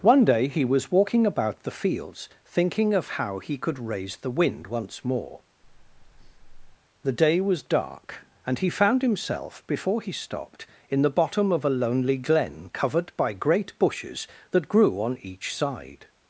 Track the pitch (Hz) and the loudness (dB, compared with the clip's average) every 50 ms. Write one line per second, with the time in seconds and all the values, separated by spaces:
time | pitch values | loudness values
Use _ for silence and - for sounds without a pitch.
0 | - 202 269 285 226 147 120 113 123 139 - 165 135 120 135 135 - - 185 185 | 8 8 8 8 8 6 6 4 2 0 2 0 2 4 2 2 2 2 2 2
1 | 202 - - 233 226 208 - - 110 107 - _ - 135 - - - 190 139 90 | 2 4 2 2 2 2 2 0 0 -2 -2 _ -8 -8 -8 -2 -2 -2 -2 -2
2 | 71 85 - - - - - _ _ _ - 175 175 180 - - 220 214 208 185 | -6 -10 -12 -14 -18 -18 -20 _ _ _ 0 0 0 2 2 0 0 2 2 0
3 | 147 - - - 127 104 98 95 - - 147 131 - 170 147 131 120 110 110 98 | -2 -2 -4 -4 -4 -4 -4 -6 -4 -6 -6 -4 -2 -4 -4 -4 -6 -6 -4 -6
4 | 95 95 - - - 131 123 151 180 139 - 71 - 92 117 117 107 95 - - | -6 -8 -10 -8 -8 -4 0 2 0 0 0 -4 -10 -6 -6 -6 -6 -6 -12 -6
5 | - 123 131 117 78 64 - 76 _ _ _ _ _ - - - - - - - | -4 -2 -2 -2 -4 -6 -12 -18 _ _ _ _ _ -20 -20 -20 -20 -20 -20 -20
6 | - - _ - - - - - - - - - - - - _ _ _ _ _ | -20 -20 _ -20 -20 -20 -20 -20 -20 -18 -16 -16 -16 -18 -20 _ _ _ _ _
7 | - 139 120 - 160 156 165 185 190 202 185 151 - _ 165 131 80 65 67 67 | -2 -2 2 4 4 4 4 2 0 0 -2 -2 -2 _ 0 0 0 -2 -12 -16
8 | _ - - - - _ _ _ _ - 127 - 190 180 - - 208 202 254 254 | _ -18 -18 -18 -20 _ _ _ _ -4 -2 0 0 -2 2 4 4 4 4 2
9 | 269 247 214 175 - - 98 69 67 78 - - _ - 156 127 - 190 208 233 | 2 0 0 -2 -2 -6 -6 -6 -6 -10 -14 -18 _ -6 -6 -4 -2 -2 -2 -2
10 | - 196 - - - - - 73 69 - - - - _ - _ _ _ 139 139 | -4 -6 -10 -10 -8 -8 -8 -8 -8 -12 -14 -20 -20 _ -20 _ _ _ 0 2
11 | 143 147 139 180 165 151 - 208 202 196 180 151 131 143 135 127 127 117 123 131 | 2 4 4 2 2 2 2 0 2 2 2 2 2 0 0 2 0 0 0 0
12 | 127 127 135 131 127 151 160 156 123 80 73 78 87 92 - - - 123 131 165 | 2 0 0 0 2 2 2 2 2 -2 -6 -12 -14 -12 -4 -2 -2 0 0 -2
13 | 175 - _ - 147 117 104 95 - 143 165 208 202 - - _ 196 160 - - | -2 -2 _ -2 -2 -2 -2 -2 0 2 2 2 0 -6 0 _ 2 2 2 -2
14 | - 67 64 - - - - - - _ - 180 151 - - 214 220 139 90 98 | -12 -12 -12 -12 -12 -14 -16 -20 -12 _ 0 0 0 4 4 4 6 6 4 0
15 | 107 120 127 127 - 95 92 - - - - - 147 143 131 87 65 67 71 _ | -2 -2 -4 -6 -8 -12 -12 -10 -10 -10 -4 -4 -4 -4 -4 -8 -12 -14 -16 _
16 | - _ _ _ _ | -20 _ _ _ _